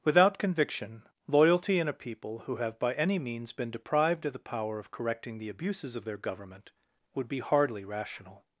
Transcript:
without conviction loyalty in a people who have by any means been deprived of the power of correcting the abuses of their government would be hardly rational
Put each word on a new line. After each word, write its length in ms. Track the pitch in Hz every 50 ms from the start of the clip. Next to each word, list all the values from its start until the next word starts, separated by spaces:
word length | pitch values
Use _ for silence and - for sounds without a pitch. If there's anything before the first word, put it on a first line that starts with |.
| _
without 360 | 156 147 175 185 202 196 -
conviction 640 | - 190 170 160 147 - - - 110 101 110 113 - _ _ _ _
loyalty 500 | - 139 147 156 165 175 175 180 - 196
in 100 | 175 165
a 60 | 151 139
people 460 | _ - 123 110 _ - 107 110 113
who 160 | - - 131
have 240 | 110 120 113 113 _
by 140 | 123 123 127
any 240 | 147 156 185 202 185
means 320 | 139 120 117 117 120 -
been 180 | - - 123 117
deprived 560 | 113 113 _ - 156 151 156 165 170 160 -
of 80 | 147 127
the 60 | 131
power 400 | _ - - 113 110 110 107 107
of 100 | 104 -
correcting 480 | - - 120 117 117 113 - 123 113
the 120 | 110 110 107
abuses 460 | 95 92 160 196 196 - - 131 117
of 100 | 117 101
their 120 | 110 104
government 540 | 101 - 107 95 95 101 92 92 98 _ - _ _ _ _ _ _ _ _ _
would 140 | 139 123
be 120 | 113 139 131
hardly 460 | 117 - 151 143 143 131 113 101 98
rational 580 | 98 104 107 104 - - - 98 95 98 - _ _ _ _